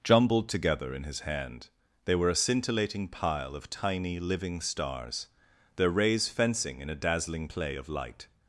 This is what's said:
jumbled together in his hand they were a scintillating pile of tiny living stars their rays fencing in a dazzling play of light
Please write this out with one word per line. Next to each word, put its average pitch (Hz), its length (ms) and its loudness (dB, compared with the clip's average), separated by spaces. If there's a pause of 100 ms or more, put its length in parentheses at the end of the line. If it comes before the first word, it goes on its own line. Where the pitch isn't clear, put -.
jumbled 113 460 6
together 76 460 0
in 67 80 -8
his 71 180 -8
hand 65 480 -6 (360)
they 90 100 4
were 87 140 4
a 87 60 2
scintillating 110 720 0
pile 73 480 -2
of 71 160 -10
tiny 92 480 -2
living 87 440 -2
stars 65 680 -6 (480)
their 92 140 4
rays 107 380 4
fencing 113 520 0
in 69 100 -8
a 78 60 -4
dazzling 82 520 -2
play 76 320 -4
of 67 120 -8
light 67 400 -8 (220)